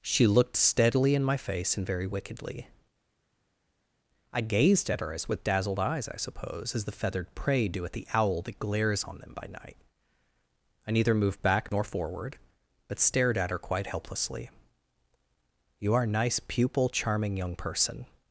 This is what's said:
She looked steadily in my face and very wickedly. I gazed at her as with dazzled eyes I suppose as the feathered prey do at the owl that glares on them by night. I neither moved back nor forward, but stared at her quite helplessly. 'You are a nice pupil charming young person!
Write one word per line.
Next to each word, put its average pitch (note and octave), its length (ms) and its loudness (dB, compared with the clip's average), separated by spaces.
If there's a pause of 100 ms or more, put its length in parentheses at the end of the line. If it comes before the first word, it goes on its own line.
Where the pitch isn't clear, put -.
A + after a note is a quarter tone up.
She - 260 4
looked G#2+ 300 4
steadily C3 580 4
in C#3 80 0
my C3+ 140 0
face F2+ 400 -4
and F#2+ 80 -2
very F#2 220 -2
wickedly. - 600 -8 (1700)
I B2+ 80 0
gazed A#2 500 4
at - 100 -2
her D#2+ 120 -4
as - 160 -8
with - 140 -2
dazzled F#2+ 360 0
eyes B2+ 300 -2
I - 80 -10
suppose - 580 -8
as G#2+ 100 0
the A2 60 -6
feathered F#2+ 420 -4
prey B2+ 360 0
do F2 160 -4
at E2 80 -6
the G#2 200 -8
owl G2+ 300 2
that - 160 -10
glares G#2+ 460 0
on E2+ 140 -12
them - 140 -16
by - 140 -10
night. - 300 -14 (1120)
I G#2+ 40 -4
neither A2+ 240 4
moved G2+ 260 2
back G2 300 2
nor G2+ 120 0
forward, F2+ 540 -6 (500)
but - 120 -8
stared B2 380 2
at F2+ 140 0
her F2+ 80 -2
quite F#2+ 280 -4
helplessly. - 600 -6 (1300)
'You G2+ 140 2
are B2 100 4
a A#2 40 0
nice A2 320 0
pupil B2+ 500 2
charming G#2+ 480 0
young F2+ 180 -2
person! - 500 -4 (260)